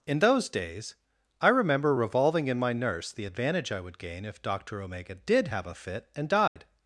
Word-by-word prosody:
In 145 0 0
those 240 - +5
days 90 +6 -7 0.4
I 190 - +7
remember 150 - +4
revolving 135 +6 +2
in 125 -1 -1
my 125 -1 +1
nurse 115 -9 -3
the 105 - -9
advantage 130 - -2
I 100 -3 -4
would 90 0 -15
gain 90 +2 -10
if 100 -5 -12
Doctor 100 +1 -6
Omega 90 0 -11
did 230 - +2
have - - -5
a - - -11
fit - - -10
and 150 +1 -5
died. 210 +1 +2
125 Hz, 200 wpm, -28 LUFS, 95-155 Hz, 0.4 s, I